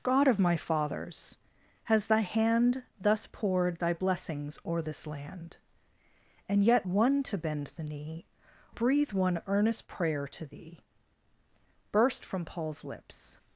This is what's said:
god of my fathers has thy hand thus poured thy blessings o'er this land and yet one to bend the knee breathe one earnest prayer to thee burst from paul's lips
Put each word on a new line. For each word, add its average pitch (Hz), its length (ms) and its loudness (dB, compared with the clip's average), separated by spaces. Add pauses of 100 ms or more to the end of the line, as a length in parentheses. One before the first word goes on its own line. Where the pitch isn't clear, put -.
god 269 240 4
of 220 120 4
my 175 180 4
fathers 156 800 -4 (460)
has 214 240 2
thy 220 140 4
hand 233 640 2 (180)
thus 208 260 2
poured 180 540 0
thy 170 120 2
blessings 165 720 -2
o'er 170 160 -2
this 156 240 -8
land 151 520 -10 (920)
and 202 140 4
yet 226 240 4
one 233 380 4
to - 120 -4
bend 151 400 -4
the 160 60 -8
knee 151 420 -8 (440)
breathe 269 440 0
one 185 340 2
earnest 208 400 2
prayer 151 400 -2
to - 180 -10
thee 156 360 -16 (1080)
burst 233 320 4
from 175 220 -6
paul's 156 380 -6
lips - 560 -14 (160)